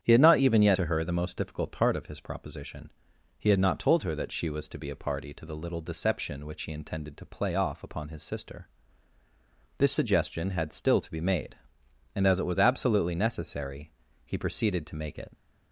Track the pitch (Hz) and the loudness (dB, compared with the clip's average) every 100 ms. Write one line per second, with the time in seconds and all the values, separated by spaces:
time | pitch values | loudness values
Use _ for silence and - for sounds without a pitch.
0 | - 117 156 135 135 110 104 87 82 80 | 6 8 8 6 4 6 6 4 2 0
1 | 82 87 90 - 95 - 80 - 120 80 | 0 0 -2 -4 -6 -4 -6 0 0 0
2 | - 80 - 78 - 73 71 71 - _ | -6 -12 -10 -10 -8 -10 -10 -12 -16 _
3 | _ _ _ _ 107 98 95 - - 165 | _ _ _ _ 2 4 4 2 2 2
4 | 95 73 71 - 82 76 - 78 73 71 | 2 -4 -4 -4 -4 -4 -6 -8 -8 -6
5 | - 69 73 - 80 78 82 85 80 82 | -4 -4 -6 -12 -10 -8 -6 -6 -4 -2
6 | 110 110 - 69 73 78 - 76 78 80 | 0 -2 -6 -8 -8 -8 -8 -8 -6 -8
7 | 73 76 85 - 101 90 87 71 - 80 | -8 -12 -16 -4 -2 0 -2 -4 -8 -8
8 | 76 80 - - - 76 - _ _ _ | -8 -6 -6 -6 -8 -12 -16 _ _ _
9 | _ _ _ _ _ _ _ _ 139 - | _ _ _ _ _ _ _ _ 2 2
10 | 117 92 - - 90 90 78 - 131 113 | 4 2 2 -4 -2 -2 -2 0 2 2
11 | - 80 87 87 - - _ _ _ _ | 0 -2 0 0 -2 -16 _ _ _ _
12 | _ 101 95 92 85 90 107 143 127 104 | _ 2 4 4 2 4 4 4 2 2
13 | 87 85 110 - 82 - 69 69 78 _ | 2 0 -2 -2 -4 -4 -6 -8 -14 _
14 | _ _ _ 92 87 - 110 90 78 80 | _ _ _ -4 -2 0 0 0 -4 -6
15 | 78 - - - _ _ _ | -6 -8 -14 -16 _ _ _